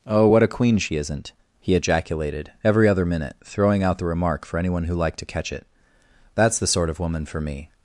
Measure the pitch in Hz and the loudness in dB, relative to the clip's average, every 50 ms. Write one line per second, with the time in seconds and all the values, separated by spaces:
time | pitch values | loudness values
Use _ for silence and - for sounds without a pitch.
0 | _ - 107 107 110 107 110 113 113 104 - - 123 120 113 98 - - 80 73 | _ 0 2 4 6 8 8 6 4 2 2 0 2 2 2 2 0 -2 -4 -4
1 | 73 76 76 67 - - _ _ _ _ _ _ _ - 92 90 - - 82 82 | -4 -4 -8 -8 -8 -14 _ _ _ _ _ _ _ 0 0 2 2 2 0 0
2 | - - 82 78 78 76 71 76 76 - _ _ - 107 104 110 110 104 98 92 | 0 -4 -6 -4 -4 -6 -6 -8 -12 -12 _ _ 0 2 4 4 4 4 4 2
3 | 90 85 87 80 73 65 - _ _ - - - 101 101 104 98 95 92 90 87 | 0 0 -2 -2 -4 -6 -10 _ _ -10 -2 0 2 2 2 2 2 0 0 0
4 | 90 85 82 85 87 85 78 71 - - - 85 87 92 90 87 85 80 90 85 | -2 -4 -2 0 0 -2 -2 -4 -6 -6 -4 -2 -2 -2 -2 -2 -2 -2 -2 -2
5 | 82 80 - - - - - 82 78 - 73 - - _ _ _ _ _ _ _ | -2 -2 -4 -6 -14 -8 -8 -8 -8 -8 -10 -12 -14 _ _ _ _ _ _ _
6 | _ _ _ _ _ _ _ - 110 113 - - 98 - - 92 85 80 78 - | _ _ _ _ _ _ _ 0 2 2 2 -2 -2 -2 0 0 -2 -2 -2 -4
7 | 90 82 82 80 76 - - 80 78 76 69 69 71 - _ _ | -4 -4 -4 -6 -6 -8 -8 -8 -6 -6 -8 -10 -14 -18 _ _